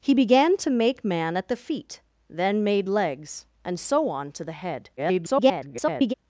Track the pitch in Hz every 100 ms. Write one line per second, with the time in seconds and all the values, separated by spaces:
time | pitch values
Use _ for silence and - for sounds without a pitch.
0 | - 262 226 254 311 381 311 240 226 262
1 | 208 170 165 175 - 240 - 269 - -
2 | _ _ _ 156 190 208 202 202 190 208
3 | 180 135 151 - _ _ 180 180 - 285
4 | 285 139 143 - 156 156 175 131 - -
5 | 156 185 170 269 254 170 139 127 - 143
6 | 240 247